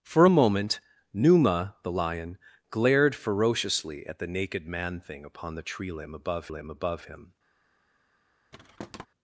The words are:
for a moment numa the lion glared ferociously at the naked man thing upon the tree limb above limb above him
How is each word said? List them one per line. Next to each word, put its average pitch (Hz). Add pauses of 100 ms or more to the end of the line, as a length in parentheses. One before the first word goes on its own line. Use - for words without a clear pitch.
for 165
a 185
moment 104 (320)
numa 104
the 90
lion 85 (320)
glared 135
ferociously 104
at 78
the 87
naked 92
man 87
thing 73
upon 80
the 80
tree 92
limb 76
above 85
limb 76
above 85
him 76 (1900)